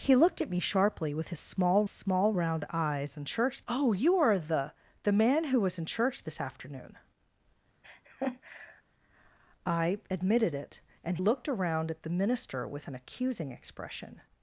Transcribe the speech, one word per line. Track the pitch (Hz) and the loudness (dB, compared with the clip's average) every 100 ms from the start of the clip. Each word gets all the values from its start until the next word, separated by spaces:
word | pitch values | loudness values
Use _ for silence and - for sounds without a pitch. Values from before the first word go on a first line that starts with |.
He | - | 6
looked | 254 349 - | 6 6 4
at | 285 | -2
me | 175 | -2
sharply | - 196 208 - 156 | 0 2 2 2 -4
with | 147 160 | -2 -4
his | 160 | -8
small | - - 180 190 208 | -6 0 2 4 2
small, | - - 185 208 | -4 -2 2 2
round | 202 165 160 - | 2 0 -2 -2
eyes, | 165 156 143 143 - | -2 0 0 -4 -6
and | 143 | -6
church: | - 247 - - | -2 -2 -2 -6
"Oh, | 247 269 | 0 2
you | 190 285 370 | 4 2 4
are | 269 196 | 4 2
the | 151 156 135 - _ _ | 0 -2 -2 -10 _ _
the | 208 | 0
man | 202 226 294 | 4 4 4
who | 311 247 | 2 2
was | 190 175 | 2 -2
in | 160 | -6
church | - 247 - | 0 -2 -2
this | - - | -10 -6
afternoon." | 135 - 143 139 - - _ _ _ _ _ _ _ _ - - - - 262 - - - - - _ _ _ _ _ _ _ _ - | -8 -8 -12 -12 -12 -18 _ _ _ _ _ _ _ _ -20 -20 -20 -4 -4 -4 -16 -20 -20 -20 _ _ _ _ _ _ _ _ -4
I | 170 165 202 _ | 0 0 -2 _
admitted | 185 185 233 202 | -4 2 2 2
it, | 143 - - _ _ - | -2 -8 -16 _ _ -4
and | 175 | 0
looked | 185 262 - | 2 2 -2
around | 214 180 160 160 | -2 0 0 -2
at | 160 | -6
the | 160 175 | -4 0
minister | 202 247 - 131 117 | 0 -2 -4 -6 -6
with | 143 156 | -8 -8
an | |
accusing | 131 - - 254 247 143 | -12 -12 -4 -4 -4 -8
expression. | 123 - - 85 - - - - _ | -8 -14 -12 -10 -10 -12 -16 -20 _